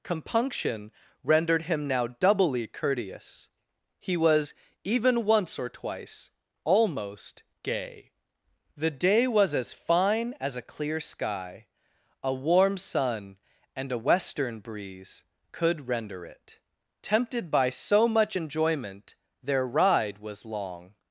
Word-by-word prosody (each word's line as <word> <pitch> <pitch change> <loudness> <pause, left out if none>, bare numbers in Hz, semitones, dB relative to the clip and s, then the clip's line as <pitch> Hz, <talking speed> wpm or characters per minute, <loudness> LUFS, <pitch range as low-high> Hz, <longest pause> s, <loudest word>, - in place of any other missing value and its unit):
Compunction 165 - -2 0.3
rendered 165 +1 +3
him 155 -3 -2
now 125 -3 +1
doubly 130 - +2
courteous; 120 -7 -5 0.5
he 180 -2 -2
was 155 -2 +3 0.3
even 235 +1 +2
once 215 -5 +3
or 125 - -3
twice - - -7 0.3
almost 155 - 0 0.2
gay. - - -5 0.7
The 160 +2 0
day 200 - +3
was 210 -5 +4
as 125 - -1
fine 210 +9 +1
as 135 -2 -3
a 125 - -9
clear 155 +1 -4
sky, 95 -9 -4 0.6
a 130 0 0
warm 180 +8 +3
sun, 110 - -1 0.4
and 135 0 -5
a 120 - 0
western 130 -3 +1
breeze 100 -3 -9 0.3
could 165 -6 -1
render 105 -7 -4
it. - - -17 0.4
Tempted 230 -4 0
by 130 -1 +4
so 205 - +5
much 215 -3 +2
enjoyment, 155 - -2 0.3
their 135 -2 0
ride 120 - +3
was 105 +1 -8
long. 95 -3 -8
150 Hz, 120 wpm, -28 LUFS, 115-190 Hz, 0.7 s, so